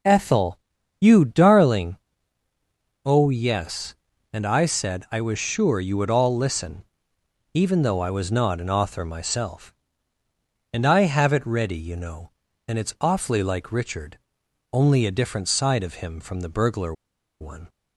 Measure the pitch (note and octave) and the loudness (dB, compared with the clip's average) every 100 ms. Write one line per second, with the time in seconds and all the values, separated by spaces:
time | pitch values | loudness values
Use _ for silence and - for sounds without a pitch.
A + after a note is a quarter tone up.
0 | - G3+ - A#2+ F2+ - _ _ _ _ | 4 2 4 2 2 -6 _ _ _ _
1 | G#3 A3 C3 - F#3 G#3+ D3 G#2+ F2 F#2 | 8 8 6 6 8 8 6 2 -4 -10
2 | _ _ _ _ _ _ _ _ _ _ | _ _ _ _ _ _ _ _ _ _
3 | C#3 D3 C#3+ B2 A#2+ G#2 D#2+ - - - | 0 2 2 0 -2 -2 -6 -10 -12 -16
4 | _ _ _ A2 G#2 B2 E3+ - G2 F#2 | _ _ _ -6 0 0 0 -2 -4 -6
5 | - A2+ A2+ G#2 - - G3+ G#2 F#2 G2+ | -8 -6 -4 -6 -6 -2 0 0 -2 -2
6 | G2+ A#2 B2+ A#2+ C3+ - E2 E2 - _ | 0 2 2 0 -4 -4 -10 -14 -20 _
7 | _ _ _ _ _ D#3 F#3 F#3 B2+ F#2 | _ _ _ _ _ -2 2 2 2 0
8 | F2+ F#2+ F2 A#2 A2+ F2 F2 G2 G2+ - | -2 -4 -2 0 0 -2 -2 -2 -2 -4
9 | E2 E2 - A#2+ G#2+ - - _ _ _ | -10 -10 -6 -6 -6 -10 -20 _ _ _
10 | _ _ _ _ _ _ _ A#2+ C3 F#3 | _ _ _ _ _ _ _ -2 2 4
11 | F#3 C#3+ C#3+ C#3+ B2 A#2 G#2+ E2 E2+ F2 | 2 2 2 0 -2 -4 -2 -6 -8 -10
12 | E2+ D#2+ E2+ _ _ _ - A2+ G#2 - | -10 -12 -18 _ _ _ -8 -6 -6 -4
13 | D#3 F#3+ - A2 F#2+ F#2 - A#2 A#2 E2+ | -2 -2 0 0 0 -4 -4 -6 -6 -10
14 | D2+ - _ _ _ _ _ B2 C#3+ C3+ | -14 -20 _ _ _ _ _ 2 4 4
15 | G#2+ F#2+ B2 G#2+ F#2 - C3+ B2+ F2+ - | 0 -2 -4 -4 -4 -2 0 -2 -4 -8
16 | F2 E2 - F#2 F2 F#2 A#2 G#2 F2 E2 | -12 -12 -10 -8 -6 -2 -2 -2 -8 -8
17 | _ _ _ _ D#2 D#2+ E2 _ _ | _ _ _ _ -16 -16 -20 _ _